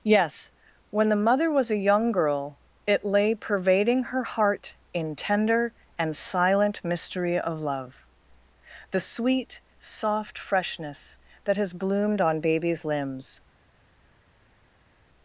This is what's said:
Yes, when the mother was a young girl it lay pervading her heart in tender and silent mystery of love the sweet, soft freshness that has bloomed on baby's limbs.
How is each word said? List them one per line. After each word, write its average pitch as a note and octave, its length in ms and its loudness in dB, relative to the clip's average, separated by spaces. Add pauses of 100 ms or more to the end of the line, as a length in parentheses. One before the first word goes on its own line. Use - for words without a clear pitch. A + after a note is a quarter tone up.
Yes, G3 480 2 (380)
when G#3+ 200 2
the G#3 140 2
mother C4+ 280 2
was C4+ 180 2
a G#3 160 -2
young G#3+ 260 4
girl D3 460 0 (300)
it G#3 180 0
lay G#3 300 2
pervading G#3 640 2
her B3+ 220 -4
heart G#3 520 -2 (200)
in D#3+ 200 -4
tender A3 600 0 (240)
and D#3+ 160 -2
silent G3 720 2
mystery F3 520 -2
of D#3+ 220 -4
love C3+ 480 -8 (840)
the F#3 100 2
sweet, B3+ 600 0 (160)
soft - 600 -2
freshness - 760 -4 (260)
that G3 140 0
has G3 160 -2
bloomed G3+ 480 -2
on D#3+ 180 2
baby's D#3+ 460 0
limbs. C#3 560 -4 (1800)